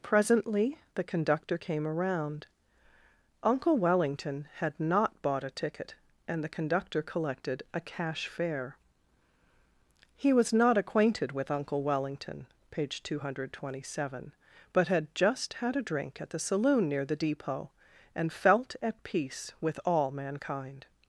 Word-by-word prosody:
Presently 220 Hz, +4 st, +4 dB, 0.2 s
the 185 Hz, -, -1 dB
conductor 160 Hz, 0 st, 0 dB
came 155 Hz, -3 st, -3 dB
around. 155 Hz, -3 st, -2 dB, 1.0 s
Uncle 270 Hz, +7 st, +4 dB
Wellington 150 Hz, -, +1 dB
had 155 Hz, -2 st, -3 dB
not 190 Hz, +7 st, +2 dB
bought 135 Hz, -1 st, 0 dB
a 135 Hz, -, -5 dB
ticket, -, -, -6 dB, 0.3 s
and 165 Hz, -2 st, -3 dB
the -, -, -3 dB
conductor 165 Hz, +1 st, -1 dB
collected 140 Hz, -5 st, -4 dB
a 170 Hz, -, -1 dB
cash 165 Hz, -1 st, -4 dB
fare. 150 Hz, -7 st, -4 dB, 1.4 s
He 275 Hz, -1 st, +4 dB
was 235 Hz, -1 st, +5 dB
not 235 Hz, 0 st, +7 dB
acquainted 215 Hz, -, +3 dB
with 135 Hz, +1 st, -4 dB
uncle 145 Hz, 0 st, -2 dB
Wellington, 135 Hz, -, -3 dB, 0.2 s
Page 145 Hz, -4 st, -4 dB
two 150 Hz, -2 st, -4 dB
hundred 135 Hz, -2 st, -6 dB
twenty 135 Hz, -1 st, -8 dB
seven 140 Hz, -1 st, -6 dB, 0.4 s
but 185 Hz, -1 st, +5 dB
had 160 Hz, -5 st, +1 dB
just 200 Hz, +9 st, +2 dB
had 245 Hz, +2 st, -2 dB
a 280 Hz, -, +2 dB
drink 150 Hz, -, -5 dB
at -, -, -10 dB
the 165 Hz, -, -5 dB
saloon 205 Hz, -, +3 dB
near 140 Hz, -1 st, 0 dB
the 155 Hz, +2 st, -2 dB
depot, 150 Hz, -3 st, -3 dB, 0.4 s
and 165 Hz, -1 st, -1 dB
felt 205 Hz, +10 st, +5 dB
at 225 Hz, -1 st, -4 dB
peace 135 Hz, -3 st, -4 dB
with 160 Hz, -2 st, -2 dB
all 155 Hz, -6 st, +3 dB
mankind. 140 Hz, -1 st, -8 dB
160 Hz, 140 wpm, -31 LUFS, 140-195 Hz, 1.4 s, not